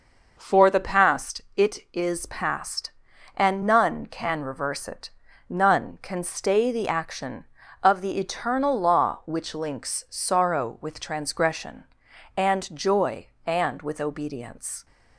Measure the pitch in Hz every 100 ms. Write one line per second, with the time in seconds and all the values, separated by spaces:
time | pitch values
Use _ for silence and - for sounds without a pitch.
0 | _ _ _ _ - 190 190 190 185 196
1 | 185 - - - - - 208 - _ 175
2 | 175 170 - - 165 147 - - - _
3 | _ - - - 196 196 202 226 185 -
4 | - - - 160 135 135 143 143 - -
5 | - - - - _ 175 196 160 110 -
6 | - 180 175 - 196 208 240 233 202 165
7 | 156 - 131 127 - - - - 190 190
8 | 190 196 190 - 233 262 285 254 175 170
9 | 120 - - 160 160 156 156 135 - -
10 | - - - 180 180 160 120 - 151 -
11 | - 156 147 - 165 160 - - - _
12 | _ - - - 190 190 - 147 190 202
13 | 156 110 - _ - 170 160 127 147 151
14 | 151 147 147 135 120 - - - _ _
15 | _